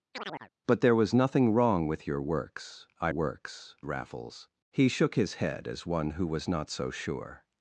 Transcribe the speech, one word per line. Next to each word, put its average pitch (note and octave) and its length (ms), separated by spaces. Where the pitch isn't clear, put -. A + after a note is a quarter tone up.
"But A#2 140
there A#2+ 140
was A2 180
nothing B2+ 400
wrong G#2+ 320
with D#2 220
your C#2+ 120
works," - 680
I E2 100
works - 760
Raffles; B1+ 640
he C3+ 160
shook D3+ 260
his G2+ 200
head - 340
as B1 180
one D#2+ 260
who F2 140
was D#2 220
not D#2+ 240
so C2 180
sure. - 540